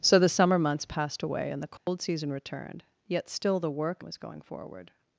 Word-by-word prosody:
So 195 - +10
the 185 -1 +7
summer 185 +2 +6
months 150 -3 +1
passed 150 -2 -4
away - - -3
and 140 - -6
the - - -7
cold 180 +3 -6
season 155 -5 -2
returned, 135 0 -9 0.2
yet 175 - -3
still 195 -2 0
the 165 -3 -2
work 155 +4 -4
was - - -11
going - - -13
forward. 90 -2 -14
160 Hz, 210 wpm, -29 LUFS, 150-180 Hz, 0.2 s, So